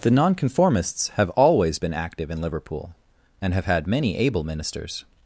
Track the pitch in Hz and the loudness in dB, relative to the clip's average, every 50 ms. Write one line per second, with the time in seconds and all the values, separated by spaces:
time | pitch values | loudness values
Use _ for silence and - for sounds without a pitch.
0 | - 120 123 135 151 185 185 - 143 127 - - 180 185 127 92 - - - - | 4 4 4 4 4 2 2 0 -2 -2 2 4 4 4 4 2 0 -2 -4 -6
1 | - - - - 104 87 - 113 135 156 175 117 87 82 76 - - 82 80 78 | -8 -6 0 -2 -2 0 4 4 6 6 6 4 2 2 0 -2 -4 -4 -4 -4
2 | 82 82 - - 80 73 82 80 82 82 78 78 - - 80 73 - 87 85 _ | -6 -6 -6 -8 -8 -6 -4 -4 -4 -4 -4 -6 -8 -8 -10 -10 -10 -12 -18 _
3 | _ _ _ _ _ _ _ _ 98 92 87 95 - 101 90 82 76 87 110 143 | _ _ _ _ _ _ _ _ -2 0 0 0 0 0 0 0 0 0 -2 0
4 | 156 107 - - 113 139 120 85 76 80 78 78 80 - - 78 76 80 - - | 0 -2 0 0 0 0 0 -2 -4 -4 -6 -6 -8 -8 -8 -10 -10 -10 -12 -14
5 | - _ _ _ _ | -16 _ _ _ _